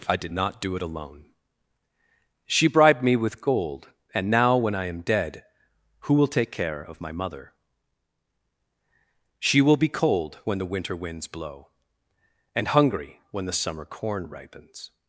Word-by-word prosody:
I - - +3
did 85 -1 -8
not 95 +2 -3
do 95 -1 -4
it 90 - -6
alone. 75 -3 -10 1.2
She 160 - +5
bribed 155 -4 +7
me 125 0 +5
with 115 -1 -3
gold, 130 - -2 0.2
and 95 +2 -1
now 120 +2 +5
when 110 -4 0
I 95 -1 -3
am 85 -1 -8
dead, - - -2 0.6
who 145 - +1
will 145 -1 +5
take 120 -2 -1
care 75 -3 -4
of 80 +1 -16
my 80 -1 -8
mother? 90 0 -9 1.9
She 140 - +5
will 150 +1 +6
be 160 - +3
cold 145 - -1
when 105 -3 -2
the 95 - -4
winter 95 -1 -5
winds 85 -2 -9
blow, 75 -4 -12 0.9
and - - -1
hungry 145 -3 +2
when 100 -2 -6
the 90 - -6
summer 85 -4 -2
corn 105 -5 -6
ripens." - - -16
95 Hz, 160 wpm, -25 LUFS, 85-125 Hz, 1.9 s, bribed